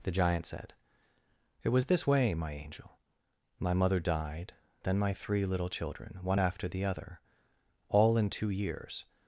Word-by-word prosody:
The 95 - -2
giant 85 -2 +2
said: - - -6 0.9
"It - - +1
was 125 +1 +4
this 180 -5 +3
way, 135 -9 +4
my 80 -2 -4
angel. 75 +1 -13 0.6
My 90 0 0
mother 95 0 +3
died, 80 0 -3 0.3
then 95 +1 0
my 100 -1 +1
three 100 0 -1
little 90 -1 -1
children, 95 +1 -7
one 95 +2 +1
after 90 -1 +1
the 95 +2 -4
other, 95 -2 -4 0.7
all 110 +3 +6
in 105 -3 +3
two 105 +2 -2
years. 100 +1 -4
95 Hz, 160 wpm, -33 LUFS, 90-100 Hz, 0.9 s, all